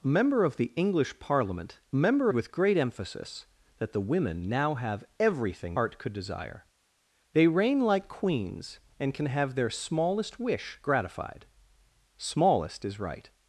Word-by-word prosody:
A - - -2
member 235 - +4
of 155 -7 +1
the 120 -1 -1
English 170 -5 +1
Parliament 95 - -2 0.2
member 230 - +4
with 115 -2 -2
great 195 +1 +4
emphasis 115 - -4 0.4
that - - -4
the 105 - -1
women 95 - -1
now 145 +6 +1
have 110 -6 -5 0.2
everything 110 - 0
heart - - -1
could - - -7
desire 100 -3 -9 0.7
they 160 +1 +8
reign 205 +12 +4
like 200 -5 +3
queens 105 - -4 0.2
and 135 -1 -2
can 150 - -3
have 140 -1 -1
their 125 -4 +1
smallest 185 - -1
wish 240 -1 -3
gratified. - - -2 0.7
("Smallest" - - +2
is 100 +1 -6
right.) 100 -3 -8
145 Hz, 145 wpm, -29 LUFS, -, 0.7 s, they